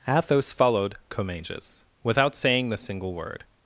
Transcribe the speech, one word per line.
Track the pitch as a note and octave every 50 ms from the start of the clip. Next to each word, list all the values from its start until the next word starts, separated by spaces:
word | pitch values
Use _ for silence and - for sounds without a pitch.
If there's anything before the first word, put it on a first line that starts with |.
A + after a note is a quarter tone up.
| _
Athos | - C3+ D#3+ E3 - D3+ C#3 C3+ -
followed | - - B2+ B2 A#2 G2+ G2 G2+ - - _ _
Comminges | - - G2+ F#2 F2 E2 - - - - - - - - _ _ _ _
without | - A#2+ A#2 C3+ C3+ C#3+ -
saying | - - C3 B2 B2+ B2+ A#2+
the | A2
single | G#2 - - G2 F#2+ F#2 F#2 F2+
word. | E2+ D#2+ - - - - _ _ _ _